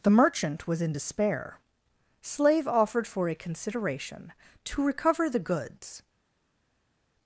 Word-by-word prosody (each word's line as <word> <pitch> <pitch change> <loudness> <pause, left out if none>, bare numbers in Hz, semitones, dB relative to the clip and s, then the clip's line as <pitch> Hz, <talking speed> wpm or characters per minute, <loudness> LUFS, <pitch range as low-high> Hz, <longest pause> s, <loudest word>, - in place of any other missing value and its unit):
The 205 - +6
merchant 210 - +4
was 170 -1 -2
in 165 -2 -1
despair, 205 +8 -3 0.6
slave 295 +1 +3
offered 230 0 +2
for 180 -3 -2
a 160 - -3
consideration 175 - -6 0.3
to 285 - -3
recover 320 +4 +2
the 245 -6 0
goods. 175 -8 -6
215 Hz, 115 wpm, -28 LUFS, 170-280 Hz, 0.6 s, The